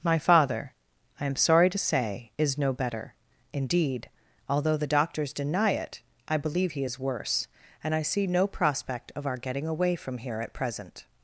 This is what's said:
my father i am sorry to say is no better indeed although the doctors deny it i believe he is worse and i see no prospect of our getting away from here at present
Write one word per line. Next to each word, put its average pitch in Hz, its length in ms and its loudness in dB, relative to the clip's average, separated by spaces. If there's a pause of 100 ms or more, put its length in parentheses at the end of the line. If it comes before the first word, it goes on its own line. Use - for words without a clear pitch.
my 165 140 2
father 139 560 4 (460)
i 143 80 -2
am 139 80 -2
sorry 170 340 6
to 185 80 -2
say 117 580 -2
is 139 220 0
no 139 160 2
better 120 400 -4 (400)
indeed 139 560 0 (400)
although 147 280 2
the 147 100 -2
doctors 147 460 0
deny 170 380 0
it 101 300 -4 (280)
i - 80 0
believe 160 360 0
he 139 140 -2
is 131 160 -4
worse 131 480 -4 (340)
and 156 140 -2
i 156 80 0
see 196 240 0
no 180 220 2
prospect 135 680 -2
of 139 100 -6
our 127 120 0
getting 131 320 -4
away 175 260 0
from 127 220 -6
here 113 240 -4
at - 120 -6
present 110 520 -6 (200)